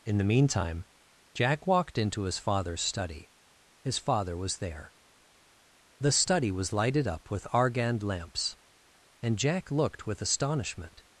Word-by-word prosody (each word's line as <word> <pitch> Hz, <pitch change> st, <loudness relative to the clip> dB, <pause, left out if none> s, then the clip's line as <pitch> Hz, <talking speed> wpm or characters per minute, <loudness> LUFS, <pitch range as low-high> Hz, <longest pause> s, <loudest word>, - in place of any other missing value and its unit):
In 105 Hz, -2 st, -1 dB
the 100 Hz, -, +2 dB
meantime, 105 Hz, -7 st, +3 dB, 0.5 s
Jack 150 Hz, +8 st, +2 dB
walked 180 Hz, -6 st, +3 dB
into 105 Hz, -2 st, 0 dB
his 95 Hz, -2 st, -2 dB
father's 90 Hz, -5 st, -2 dB
study; -, -, -3 dB, 0.5 s
his -, -, 0 dB
father 95 Hz, -5 st, -1 dB
was 95 Hz, +2 st, -3 dB
there 80 Hz, -6 st, -9 dB, 1.1 s
the 145 Hz, +2 st, +3 dB
study 135 Hz, -, +5 dB
was 95 Hz, 0 st, -3 dB
lighted 125 Hz, +8 st, +2 dB
up 80 Hz, -1 st, -6 dB
with 100 Hz, -3 st, -5 dB
argand 120 Hz, -2 st, +2 dB
lamps, 95 Hz, -4 st, -3 dB, 0.6 s
and 115 Hz, -2 st, 0 dB
Jack 155 Hz, -, 0 dB
looked 145 Hz, -5 st, -1 dB
with 105 Hz, -2 st, -4 dB
astonishment. 140 Hz, +6 st, -1 dB
110 Hz, 140 wpm, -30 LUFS, 95-135 Hz, 1.1 s, study